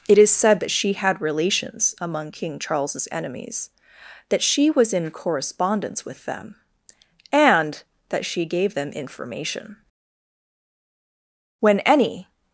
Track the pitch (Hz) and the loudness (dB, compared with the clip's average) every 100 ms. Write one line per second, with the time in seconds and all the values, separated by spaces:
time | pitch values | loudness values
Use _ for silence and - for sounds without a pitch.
0 | - 202 208 - 220 208 - - 202 196 | 6 8 8 6 4 2 0 -2 -2 -2
1 | 190 190 156 151 175 - - - - - | -2 -2 -4 -2 -2 -2 -6 -4 -4 -4
2 | 170 156 156 - - 147 - 156 139 135 | -8 -8 -10 -10 -8 -8 -4 -2 -2 -6
3 | - - 147 123 - - - _ _ - | -8 -8 -8 -10 -10 -12 -12 _ _ -20
4 | - - _ 170 - - 294 302 226 185 | -20 -20 _ 0 2 2 4 4 2 0
5 | 160 - 180 147 - - 180 214 - - | -4 -6 -4 -4 -6 -2 -2 0 -4 -8
6 | - - - - - - _ _ _ _ | -12 -12 -10 -10 -12 -20 _ _ _ _
7 | _ _ _ 285 294 175 151 147 _ _ | _ _ _ 4 6 6 2 -6 _ _
8 | _ - 190 180 165 175 196 170 143 - | _ -6 -4 -6 -2 -2 -2 -2 -6 -8
9 | 160 - 123 131 - - - 208 _ _ | -12 -12 -12 -8 -8 -8 -12 -20 _ _
10 | _ _ _ _ _ _ _ _ _ _ | _ _ _ _ _ _ _ _ _ _
11 | _ _ _ _ _ _ 214 202 - 294 | _ _ _ _ _ _ 2 4 4 4
12 | 175 95 - _ _ | 2 -2 -18 _ _